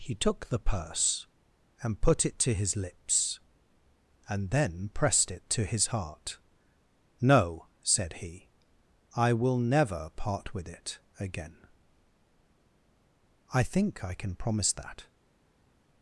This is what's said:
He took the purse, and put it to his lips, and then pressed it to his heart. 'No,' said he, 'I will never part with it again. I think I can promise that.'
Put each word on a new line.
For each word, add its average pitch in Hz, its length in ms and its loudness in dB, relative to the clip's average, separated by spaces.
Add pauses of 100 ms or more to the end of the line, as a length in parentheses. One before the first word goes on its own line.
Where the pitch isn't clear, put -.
He - 140 -6
took - 320 0
the 123 100 -2
purse, - 680 0 (560)
and 110 180 -2
put - 240 6
it - 140 -4
to 120 160 0
his 98 200 -2
lips, - 640 -2 (880)
and 98 220 -4
then 98 400 -2
pressed - 400 2
it - 220 -12
to 117 120 0
his 101 300 0
heart. 85 460 -8 (800)
'No,' 104 460 4 (160)
said - 320 0 (100)
he, 87 240 -16 (640)
'I 120 200 4
will 123 240 2
never 117 580 0
part - 380 -4
with 85 160 -8
it - 300 -14 (200)
again. 87 480 -10 (1800)
I 127 100 4
think 190 400 0
I 92 120 -6
can 92 220 -6
promise 107 360 -2
that.' - 380 -12 (920)